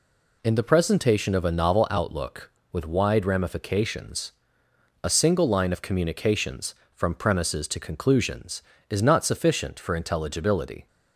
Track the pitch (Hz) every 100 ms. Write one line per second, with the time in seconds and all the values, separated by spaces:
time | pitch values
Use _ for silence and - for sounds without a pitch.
0 | _ _ _ _ 113 113 - 160 175 202
1 | 127 107 - 95 87 85 104 101 107 101
2 | 85 76 64 - - _ _ 90 80 85
3 | 101 110 95 95 90 - - 95 110 -
4 | - - - _ _ _ _ _ _ _
5 | 90 - 160 175 127 98 90 87 - 92
6 | 82 78 110 107 - 65 - - _ _
7 | 90 85 110 92 82 80 76 - - 82
8 | - 135 - - - - _ _ _ 101
9 | 117 160 - - 170 - 67 - - 85
10 | - - 78 82 101 95 - - - _
11 | _